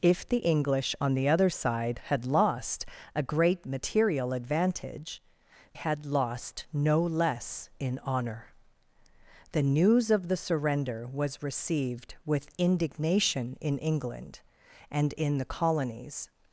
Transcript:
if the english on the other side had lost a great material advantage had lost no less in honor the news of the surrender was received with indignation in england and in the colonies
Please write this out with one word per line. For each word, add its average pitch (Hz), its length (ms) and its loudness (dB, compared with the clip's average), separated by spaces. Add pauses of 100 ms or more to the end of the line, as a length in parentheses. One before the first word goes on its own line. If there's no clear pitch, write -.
if 180 260 4
the - 100 0
english 143 600 2
on 135 160 2
the 131 120 0
other 170 220 4
side 120 560 -2
had 123 200 -2
lost 139 600 0 (300)
a 147 80 0
great 165 420 2
material 135 680 0
advantage 143 880 -4 (500)
had 151 340 -4
lost 127 680 -2
no 151 280 4
less 160 680 -2 (100)
in 131 240 -2
honor 120 440 -4 (1040)
the 156 100 2
news 196 480 4
of 196 180 2
the 180 80 2
surrender 143 720 -2
was 139 360 -4
received 135 720 -4 (100)
with 151 320 -2
indignation 160 1040 0
in 143 160 0
england 127 600 -4 (520)
and 147 220 0
in 147 240 0
the 131 80 -2
colonies 143 800 -2 (240)